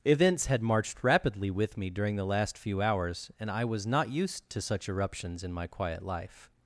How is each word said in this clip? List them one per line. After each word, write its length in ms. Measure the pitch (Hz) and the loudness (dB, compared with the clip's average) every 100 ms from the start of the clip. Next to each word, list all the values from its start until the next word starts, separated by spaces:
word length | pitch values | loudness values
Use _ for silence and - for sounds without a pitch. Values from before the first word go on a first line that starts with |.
Events 440 | - 147 185 180 - | 4 6 6 4 0
had 160 | 127 | 2
marched 400 | 113 110 107 - | 4 2 2 0
rapidly 480 | 123 147 139 98 98 | 4 4 4 0 -2
with 260 | 92 107 - | 0 0 0
me 140 | 95 | -4
during 240 | 90 104 | -2 -2
the 100 | 104 | 0
last 320 | 95 101 107 - | 0 0 0 -4
few 240 | 107 98 | -4 0
hours 480 | 107 101 87 87 - - | 2 2 -2 -6 -12 -10
and 120 | 110 | -6
I 140 | 104 | -4
was 200 | 120 110 | -2 -2
not 240 | 104 135 113 | 0 0 0
used 400 | 139 185 - _ | -2 -4 -6 _
to 100 | 104 | -8
such 300 | - 101 - | -2 -4 -2
eruptions 540 | 95 98 - 90 87 | -2 -2 -4 -8 -8
in 100 | 92 | -6
my 140 | 87 87 | -6 -8
quiet 340 | - 90 82 | -4 -4 -4
life. 480 | 92 87 90 - - _ | -6 -8 -8 -18 -20 _